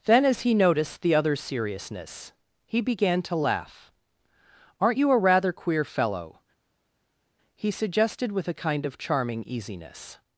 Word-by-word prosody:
Then 235 +5 +7
as 260 -4 +2
he 240 -1 +2
noticed 175 -7 +3
the 170 -3 +3
other's 150 -2 +2
seriousness 110 -9 -7 0.3
he 230 - -1
began 205 -7 +1
to 175 0 -5
laugh.' 150 -4 -3 0.9
Aren't 225 +7 +2
you 280 -1 +4
a 255 - +7
rather 185 -2 +4
queer 160 -3 -1
fellow?' 90 - -4 1.1
he 210 -1 -3
suggested 220 +3 -1
with 195 -3 -4
a 175 - -2
kind 150 -3 -3
of 140 -2 -6
charming 120 -7 -2
easiness. 105 -8 -11
175 Hz, 145 wpm, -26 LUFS, 140-215 Hz, 1.1 s, Then